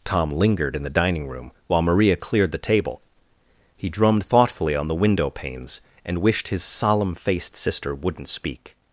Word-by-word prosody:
Tom 85 -5 -1
lingered 85 -3 +1
in 75 - -5
the 70 - -5
dining 85 0 0
room, 65 -1 -12 0.2
while 85 - +2
Maria 90 +3 +4
cleared 100 +2 0
the - - -4
table. 110 -2 -1 0.8
He - - -5
drummed 110 -1 +2
thoughtfully 120 -11 +3
on 75 +1 -2
the 80 - -2
window 100 +3 +2
panes 65 -2 -6 0.2
and 90 0 -4
wished 110 +4 +1
his 95 -3 -1
solemn 105 -3 +2
faced 90 +1 -2
sister 70 - -1
wouldn't 70 0 -6
speak. - - -5
90 Hz, 175 wpm, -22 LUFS, 75-105 Hz, 0.8 s, Maria